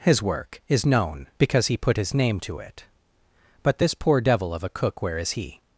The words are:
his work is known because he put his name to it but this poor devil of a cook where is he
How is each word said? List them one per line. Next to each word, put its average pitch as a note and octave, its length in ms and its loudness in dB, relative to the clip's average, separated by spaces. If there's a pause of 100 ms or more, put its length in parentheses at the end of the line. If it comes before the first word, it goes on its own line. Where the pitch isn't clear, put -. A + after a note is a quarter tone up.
his D#3 200 4
work E2+ 440 -6
is B2+ 160 0
known E2+ 440 0 (120)
because C3+ 280 2
he A#2+ 100 0
put A2+ 200 0
his G#2+ 180 -4
name A#2+ 260 0
to - 200 -10
it - 240 -16 (800)
but C#3+ 140 2
this E3+ 160 2
poor C#3+ 260 2
devil G2+ 340 2
of E2 80 -6
a F#2 60 -6
cook - 340 -4
where E2 160 -4
is E2+ 140 -4
he - 280 -8 (160)